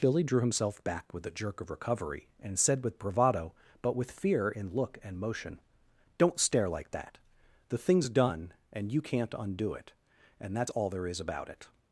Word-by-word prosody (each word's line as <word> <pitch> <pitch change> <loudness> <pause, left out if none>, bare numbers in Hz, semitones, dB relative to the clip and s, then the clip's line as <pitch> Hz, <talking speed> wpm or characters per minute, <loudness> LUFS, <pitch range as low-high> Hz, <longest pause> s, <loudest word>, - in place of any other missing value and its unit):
Billy 140 +6 +5
drew 130 -5 +3
himself 105 -3 +1
back - - -5
with - - -8
a - - -6
jerk 105 -1 -6
of - - -10
recovery, - - -4
and 95 -2 -8
said 130 +8 +6
with 115 -2 -3
bravado, 100 -4 +3 0.3
but 120 0 +1
with 125 0 -2
fear 195 - +2
in 105 -3 -7
look 130 0 -1
and 95 -4 -10
motion: 110 +3 -5 0.6
"Don't 175 0 +5
stare 120 -8 +5
like 80 -4 -5
that. - - -9 0.5
The 120 - 0
thing's 175 +3 +4
done, 90 -9 +3 0.2
and 105 -1 -5
you 155 +3 +2
can't 120 -7 -1
undo 105 +1 -3
it, - - -15 0.5
and 100 +1 -6
that's 120 +1 0
all 105 -4 -1
there 90 -2 -4
is 90 +1 -4
about - - -6
it." - - -15
110 Hz, 195 wpm, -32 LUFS, 100-125 Hz, 0.6 s, said